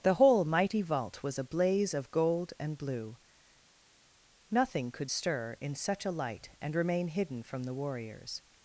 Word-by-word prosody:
The 190 0 +6
whole 245 -4 +8
mighty 185 +7 +3
vault 150 - -3
was 140 -1 -3
a 135 - -2
blaze 180 +7 +2
of 140 -5 -4
gold 170 +2 +2
and 150 +1 -5
blue. 120 -5 -6 1.3
Nothing 180 - +2
could 135 +1 -5
stir 130 -6 -1
in 140 +1 -5
such 200 +7 -1
a 190 - 0
light 135 - -5
and 150 +2 -5
remain 175 +1 +1
hidden 160 -9 -3
from 130 +1 -7
the 125 0 -5
warriors. 125 -6 -6
155 Hz, 165 wpm, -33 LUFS, 130-180 Hz, 1.3 s, whole